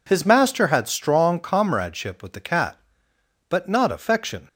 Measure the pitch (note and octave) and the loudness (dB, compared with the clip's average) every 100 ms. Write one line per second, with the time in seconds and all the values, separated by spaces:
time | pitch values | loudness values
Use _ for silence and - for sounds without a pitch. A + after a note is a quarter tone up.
0 | - F#3+ F3+ B3 C4 - F3 C#3+ A2 - | 0 0 4 4 4 0 0 0 -2 -6
1 | - D3+ E3+ F3 - F#3 G#3 A2+ F2 - | 0 2 2 0 -2 -2 0 -2 -4 -8
2 | G#2 F2+ F#2+ - - E3+ A2+ - _ _ | -10 -10 -16 -14 -2 -2 -2 -6 _ _
3 | _ _ _ _ _ F3+ F#3+ A3+ A#3+ F#2+ | _ _ _ _ _ -4 0 0 0 -2
4 | - A3+ - F#2+ - | -2 -2 -2 -12 -14